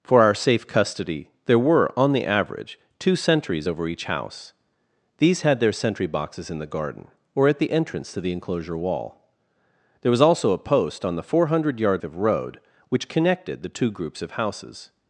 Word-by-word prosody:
For 125 -2 +7
our 105 -2 +6
safe 115 +2 +2
custody 75 -4 -2 0.2
there 120 -2 +6
were 150 +1 +4
on 135 +2 +5
the 130 -4 +1
average 100 -5 -2 0.2
two 185 -1 +3
sentries 150 - +1
over 85 -1 -3
each 85 0 -6
house; - - -7 0.7
these 170 +3 +4
had 145 -5 +3
their 110 -3 +3
sentry - - -2
boxes - - -6
in 80 - -7
the 75 -1 -10
garden 75 -3 -7 0.3
or 135 +1 +5
at 145 -1 +1
the 155 - 0
entrance 160 0 -2
to - - -6
the 90 0 -3
enclosure 85 -2 -6
wall. 90 +3 -6 0.7
There 120 - +2
was 120 - +3
also 160 +2 +6
a - - 0
post - - 0
on 90 - -2
the 85 - -5
four 165 - +2
hundred 155 -6 0
yard 100 -4 +1
of - - -10
road 60 0 -1 0.3
which 125 - -2
connected 180 +3 0
the - - -7
two 125 -3 -2
groups 80 -8 -9
of - - -8
houses. - - -7
120 Hz, 195 wpm, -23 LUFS, -, 0.7 s, For